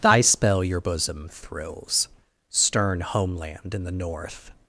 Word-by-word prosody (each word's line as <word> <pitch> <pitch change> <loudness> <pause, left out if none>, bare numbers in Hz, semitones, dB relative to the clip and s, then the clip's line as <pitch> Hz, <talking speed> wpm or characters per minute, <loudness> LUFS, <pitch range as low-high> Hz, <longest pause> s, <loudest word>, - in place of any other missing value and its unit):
Thy 115 - +7
spell 100 -5 +5
your 90 -1 -3
bosom 85 -2 -3
thrills, - - -3 0.4
Stern 95 -4 +2
homeland 90 -1 -5
in 95 -3 -6
the 90 - -9
north! 85 -4 -9
90 Hz, 130 wpm, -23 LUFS, 85-95 Hz, 0.4 s, Thy